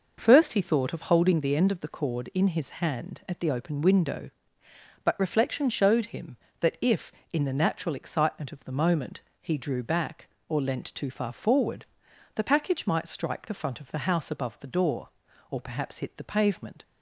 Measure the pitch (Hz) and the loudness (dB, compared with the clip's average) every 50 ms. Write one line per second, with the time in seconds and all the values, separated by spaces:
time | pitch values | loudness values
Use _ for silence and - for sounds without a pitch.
0 | _ _ _ - - - 240 302 330 - - 208 - - 160 139 127 131 - 160 | _ _ _ -2 6 8 8 8 8 6 0 -2 0 2 0 0 0 -2 -4 -8
1 | - - 170 170 170 190 175 160 139 139 143 151 180 196 196 180 - - - - | 2 4 4 6 6 4 2 2 2 0 2 4 2 2 2 -2 -6 -12 -6 -4
2 | 151 127 120 123 123 - _ 180 190 196 156 165 139 - - - 175 160 135 117 | -4 -2 -2 -4 -6 -4 _ 0 0 2 0 -2 -4 -4 -6 -4 -2 -2 -2 -4
3 | - - - - _ - 175 _ 175 156 131 123 - - 151 143 151 185 196 190 | -6 -10 -14 -14 _ -10 -6 _ 0 0 0 -2 -4 -6 -4 2 2 4 4 4
4 | 165 147 - - - - _ _ _ _ _ _ _ - - - - - _ _ | 2 0 -4 -8 -10 -14 _ _ _ _ _ _ _ -20 -20 -20 -20 -20 _ _
5 | _ - - - 196 - - 311 349 - - - 285 254 - - 196 196 220 240 | _ 0 0 2 -4 0 2 0 0 0 -2 -2 -2 -2 2 4 4 4 4 4
6 | 214 - - 127 135 139 123 _ _ _ _ _ - 165 - _ - 254 214 147 | 0 -4 -8 -10 -10 -12 -16 _ _ _ _ _ 0 0 0 _ 2 2 2 0
7 | - - _ - _ _ - 156 147 139 131 139 156 - - - - 180 143 131 | -2 -14 _ -20 _ _ -2 -2 0 0 0 2 0 0 0 -2 -4 -4 -4 -4
8 | - - - 160 151 151 - - 156 - 156 - _ - 131 139 156 175 175 156 | -8 -4 0 2 2 2 0 -4 -10 -10 -10 -14 _ -6 -2 0 2 2 2 2
9 | 127 - - - _ _ _ _ _ - 160 139 - 147 135 123 117 120 160 175 | -2 -6 -10 -16 _ _ _ _ _ -4 -4 -4 -2 -4 -4 -4 -2 -2 -2 -2
10 | 175 - 147 - - _ _ _ _ _ 160 147 135 131 131 127 - - _ - | -2 -4 -8 -16 -20 _ _ _ _ _ -2 -2 0 0 -2 -4 -6 -10 _ -6
11 | 147 131 - - 131 113 120 - - 214 254 285 226 127 - 120 - _ _ _ | -8 -8 -6 -6 -6 -6 -6 -2 2 2 2 4 2 -2 -4 -8 -14 _ _ _
12 | _ _ _ _ - _ _ - 208 - 269 302 - - 349 - - 202 160 160 | _ _ _ _ -20 _ _ -6 0 2 0 0 2 -2 -4 -2 0 0 0 0
13 | - - - - - 135 131 - - - 202 - - 135 127 - 139 - - 151 | -2 -6 -8 -6 -4 -4 -4 -6 -6 -12 -10 -6 -6 -6 -6 -8 -10 -8 -8 -4
14 | - 190 180 165 - - 156 - 131 117 - _ - 135 - 180 185 160 120 95 | 0 0 0 0 -2 -4 -4 -4 -4 -6 -6 _ -14 -4 -2 0 2 2 0 -2
15 | 65 - _ _ _ _ _ - _ _ 139 123 - - 120 117 139 - - - | -8 -14 _ _ _ _ _ -20 _ _ -8 -6 -6 -6 -6 -6 -6 -6 -6 -8
16 | - - _ - 151 - - 208 214 208 185 - - 107 - - - _ _ _ | -8 -10 _ -14 -14 -2 0 2 2 2 0 -2 -10 -16 -16 -18 -20 _ _ _